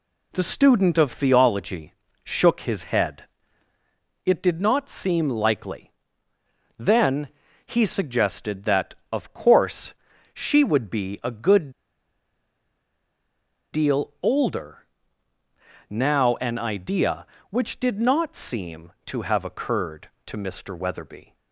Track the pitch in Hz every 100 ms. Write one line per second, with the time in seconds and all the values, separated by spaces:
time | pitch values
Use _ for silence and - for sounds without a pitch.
0 | _ _ _ - 180 - 277 226 185 165
1 | 143 - 135 127 127 98 - 90 76 _
2 | _ _ - - 175 - - 104 - 107
3 | 82 71 - _ _ _ _ _ _ _
4 | _ _ - 185 180 165 202 277 - -
5 | 190 170 156 113 107 107 98 78 - _
6 | _ _ _ _ _ _ _ - 113 226
7 | 160 139 147 _ _ _ - 233 214 -
8 | 151 120 101 - 107 98 104 98 - -
9 | _ 110 - - 240 196 95 - - _
10 | _ _ _ - - 294 262 147 104 110
11 | 95 101 127 110 117 202 147 - _ _
12 | _ _ _ _ _ _ _ _ _ _
13 | _ _ _ _ _ _ _ 156 151 139
14 | 143 _ 208 277 240 104 73 - _ _
15 | _ _ _ _ _ _ _ - _ 104
16 | 135 147 123 120 123 117 113 101 90 196
17 | 104 80 - - _ 220 240 - 254 202
18 | 240 294 330 - - 113 87 80 85 _
19 | - 123 101 104 87 - - 113 85 78
20 | - _ - 107 98 - - 87 90 87
21 | 78 78 - _ _